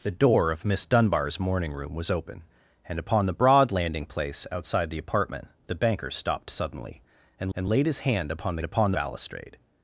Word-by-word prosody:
The 105 - -2
door 85 -2 +5
of 80 0 -5
Miss 100 -2 +1
Dunbar's 105 - +3
morning 95 -5 -2
room 70 +1 -9
was 85 +2 -2
open: 85 -1 -4 0.5
and 85 - -6
upon 100 +4 +1
the 90 - -3
broad 135 0 +7
landing 85 -5 -2
place 70 0 -3
outside 85 - 0
the 80 - -7
apartment 80 - -3 0.2
the 90 - -4
banker 100 +3 0
stopped - - -3
suddenly, - - -6 0.4
and 95 0 -4
and 95 +2 -4
laid 135 +7 +3
his 160 -3 +2
hand 100 - -1
upon 90 +2 -4
the 80 - -5
upon 100 +3 +1
balustrade. - - -5
90 Hz, 190 wpm, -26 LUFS, 80-105 Hz, 0.5 s, broad